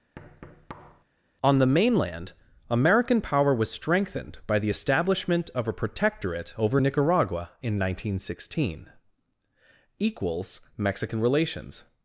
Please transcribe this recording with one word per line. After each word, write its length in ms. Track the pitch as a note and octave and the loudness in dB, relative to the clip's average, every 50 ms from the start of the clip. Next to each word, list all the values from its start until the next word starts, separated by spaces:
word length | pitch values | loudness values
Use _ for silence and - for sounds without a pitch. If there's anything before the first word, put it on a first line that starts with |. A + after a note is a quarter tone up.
| _ _ _ - - - - _ - - - - _ _ - - - - - _ _ _ _ _ _ _ _ _ | _ _ _ -20 -20 -20 -20 _ -20 -20 -20 -20 _ _ -20 -20 -18 -20 -20 _ _ _ _ _ _ _ _ _
On 160 | - C#3 C#3 | 2 4 4
the 80 | C3+ C3 | 6 4
mainland 680 | B2+ C3+ D#3+ G#3 B3 A#3+ F3 F#2+ F2 E2+ E2+ F2 - - _ - _ - - _ - | 4 4 4 4 4 4 2 0 0 -4 -8 -12 -14 -16 _ -20 _ -20 -20 _ -2
American 520 | A#2+ A#2 C3 E3 G3 A#3+ A#3+ - B3 A3 | 0 4 4 6 6 4 4 2 0 0
power 320 | - - D3 C#3+ C#3+ C#3+ C3+ | 0 0 0 2 4 4 4
was 180 | A2+ A2 - | 2 0 -2
strengthened 680 | - - - D3 E3+ F#3+ G3+ - - - C2 - - - - | -2 -8 -2 0 0 0 0 -2 -6 -10 -10 -10 -16 -14 -2
by 140 | - G#2+ G#2+ | 0 0 2
the 100 | G2+ G#2+ | 2 0
establishment 840 | G2 - - - C3+ D3 E3+ F#3+ F#3+ - - - F3 E3+ E3 - | -2 0 0 0 0 0 2 0 0 0 0 0 0 0 0 -2
of 180 | - B2+ A2+ A2+ | -4 -2 -2 -2
a 40 | |
protectorate 800 | G#2 - - G#2+ - - G3 G#3+ - - - F#2 E2 E2+ E2+ - - - | -2 -2 -4 -6 -2 0 -2 -2 -2 -2 -6 -6 -6 -6 -8 -10 -4 0
over 220 | A2 G#2+ B2+ C#3 | 0 2 4 2
Nicaragua 760 | C3+ C#3 C3+ D3+ C#3 D#3 F3+ F3 C3 F#2 F2+ E2+ F2 - - _ | 2 2 2 2 2 2 2 2 2 0 -2 -6 -6 -10 -14 _
in 160 | - A#2 G#2+ | -4 -2 0
nineteen 420 | G2+ F#2+ F#2+ F#2 - - G#2+ G2 F#2+ | 0 0 0 -2 -2 -4 -4 -4 -2
sixteen. 680 | - - - - - - - E3+ D3 F#2+ D#2 D2+ - - - - _ _ _ _ _ _ _ _ _ _ _ _ _ _ _ _ _ _ _ _ | -4 -6 -8 -8 -8 -6 -4 -2 -2 -2 -4 -8 -14 -20 -20 -20 _ _ _ _ _ _ _ _ _ _ _ _ _ _ _ _ _ _ _ _
equals 640 | G3+ A3 A3 - - F2 E2 F2 F#2+ - - - - _ _ - | -2 -2 0 -2 -4 -2 -2 -4 -4 -6 -8 -10 -12 _ _ -2
Mexican 420 | G#2 G2+ F#2+ - - G2+ A2+ A2 | -2 -2 0 -2 -6 -4 -2 0
Relations. 640 | A2 A#2+ C3+ D3+ D#3+ D#3 - D#2 A#1 - - - - _ _ _ | 0 2 2 2 0 -2 -4 -10 -12 -12 -14 -14 -16 _ _ _